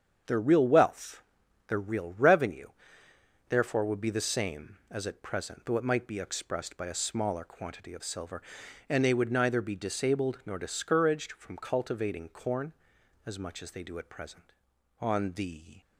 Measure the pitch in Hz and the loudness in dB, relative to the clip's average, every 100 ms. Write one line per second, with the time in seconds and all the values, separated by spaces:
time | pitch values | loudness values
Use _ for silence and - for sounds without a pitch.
0 | _ _ - 117 113 170 123 156 123 - | _ _ -2 0 6 6 8 8 8 4
1 | - - _ _ _ _ _ 104 98 110 | -16 -18 _ _ _ _ _ -4 -2 -4
2 | 87 95 147 185 117 69 - _ - - | -4 4 6 6 4 -4 -16 _ -20 -20
3 | - _ _ _ _ 123 117 113 104 104 | -20 _ _ _ _ 0 2 0 0 -2
4 | 110 107 - - 98 76 80 104 _ 113 | -2 -2 -2 -2 -2 -6 -14 -20 _ -6
5 | 98 - - 101 - 85 - 117 127 123 | -6 -8 -6 -6 -6 -12 -2 0 2 0
6 | 120 101 90 - - 85 - - 90 85 | 0 -8 -6 -8 0 0 0 -8 -6 -4
7 | - 113 107 85 85 - 87 - 87 87 | -4 0 0 -2 -8 -10 -12 -10 -14 -10
8 | - - 85 90 - - - - _ 139 | -8 -8 -8 -10 -12 -16 -16 -20 _ 2
9 | 131 123 117 123 123 120 107 98 98 - | 4 4 2 2 2 2 -2 -6 -6 -2
10 | 131 135 131 120 - 92 87 - - 160 | 0 2 0 -4 -8 -8 -6 -8 2 4
11 | 160 156 - - - 92 - 127 123 117 | 4 2 -6 -14 -14 -14 -2 -2 0 -2
12 | 107 85 82 - - 123 151 _ _ _ | -2 -4 -10 -8 -4 -2 -4 _ _ _
13 | _ _ - 95 90 - 87 95 87 85 | _ _ -10 -8 -8 -8 -12 -12 -10 -10
14 | - - 80 - _ _ _ _ _ _ | -12 -12 -12 -14 _ _ _ _ _ _
15 | 117 104 98 90 92 80 82 - _ | -2 0 0 -4 -8 -8 -18 -20 _